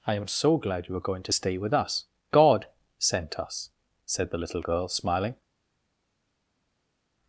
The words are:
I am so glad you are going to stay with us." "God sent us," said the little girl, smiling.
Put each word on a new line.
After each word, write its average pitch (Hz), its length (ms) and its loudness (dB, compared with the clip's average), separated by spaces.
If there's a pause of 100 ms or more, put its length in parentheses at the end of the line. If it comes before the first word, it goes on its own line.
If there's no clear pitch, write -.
I 107 100 0
am 101 120 -4
so 156 300 2
glad 92 300 -4
you 92 80 -6
are 90 120 -4
going 92 160 -4
to - 100 -2
stay 92 260 0
with 107 160 -2
us." - 320 -2 (260)
"God 147 360 8 (300)
sent - 400 -2
us," - 340 -10 (340)
said - 260 -4
the 90 60 -4
little 85 240 -4
girl, 85 300 -2
smiling. 95 480 -2 (1900)